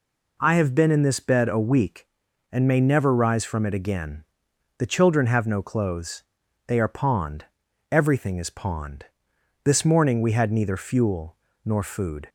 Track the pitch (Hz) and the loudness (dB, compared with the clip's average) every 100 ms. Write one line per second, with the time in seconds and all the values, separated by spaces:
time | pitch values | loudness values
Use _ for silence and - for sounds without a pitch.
0 | _ _ _ _ 147 170 147 127 160 151 | _ _ _ _ 2 2 2 2 4 4
1 | 143 127 - 127 117 110 110 139 95 - | 2 0 0 2 2 0 2 2 0 -6
2 | _ _ _ _ _ 123 131 131 131 147 | _ _ _ _ _ -2 2 2 4 2
3 | 139 123 117 113 - 113 107 98 92 95 | 2 2 2 0 -2 -4 -2 -2 -4 -4
4 | 78 76 - _ _ _ _ _ 123 - | -6 -12 -16 _ _ _ _ _ -4 2
5 | 180 151 120 120 110 101 - 113 98 85 | 4 4 0 0 0 -4 -4 -4 -4 -4
6 | 85 - _ _ _ _ - 120 107 - | -8 -14 _ _ _ _ -4 -2 -2 -2
7 | 139 113 76 76 - _ _ _ _ 151 | -2 -2 -4 -10 -16 _ _ _ _ 0
8 | 151 135 101 90 85 - 101 80 73 69 | 2 0 -2 -6 -8 -8 -6 -6 -10 -14
9 | - _ _ _ _ _ 143 139 160 160 | -20 _ _ _ _ _ -2 0 2 2
10 | 147 117 113 110 113 110 101 95 - 127 | 2 2 0 0 0 0 -2 -4 -2 0
11 | 113 87 80 _ _ _ 110 107 95 - | 0 -2 -10 _ _ _ -4 -4 -4 -6
12 | 92 76 73 | -6 -6 -12